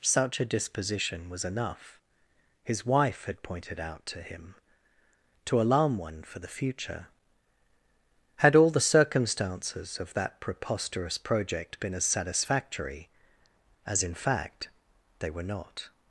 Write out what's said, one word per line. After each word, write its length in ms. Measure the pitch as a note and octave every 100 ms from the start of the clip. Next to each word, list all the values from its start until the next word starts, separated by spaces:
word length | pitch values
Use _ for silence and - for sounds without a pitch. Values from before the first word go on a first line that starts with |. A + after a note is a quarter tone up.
Such 380 | - D3 C3 -
a 60 |
disposition 840 | A#2+ A2 - - F#2+ G2+ - F2 F2
was 160 | F2
enough, 540 | F2+ G2+ A2 - - - _ _ _ _ _ _
his 220 | - A2
wife 400 | A#2+ C3+ C#3 -
had 180 | - -
pointed 360 | - F2 - E2
out 260 | D#2+ D#2 -
to 140 | F2
him, 340 | E2 E2+ E2+ G2 _ _ _ _ _ _ _ _
to 160 | - B2
alarm 360 | A2+ C#3 D#3 A2
one 260 | D#2+ D#2
for 160 | - G2
the 80 | F2
future, 600 | - C3+ B2+ - E2 F2+ _ _ _ _ _ _ _ _ _ _ _ _ -
had 180 | D3
all 160 | D3+ E3
the 100 | D3+
circumstances 1160 | - D#3 D3+ C3+ A#2 - G2 F2+ - F#2 E2+ -
of 160 | F2
that 240 | - F#2+ _
preposterous 800 | - F#2 - G#2+ - G2 F2 -
project 600 | - A2+ G2 E2+ E2 -
been 140 | G2+
as 100 | F2+
satisfactory 1080 | - G#2+ F2+ - - C3+ - - C#2 C#2+ E2 _ _ _ _ _ _ _
as 160 | - G2+
in 140 | F2+
fact 540 | E2+ - A#2 D2+ _ - _ _ _ _ _
they 100 | E2
were 140 | E2
not. 480 | F2+ G2+ - - - _ _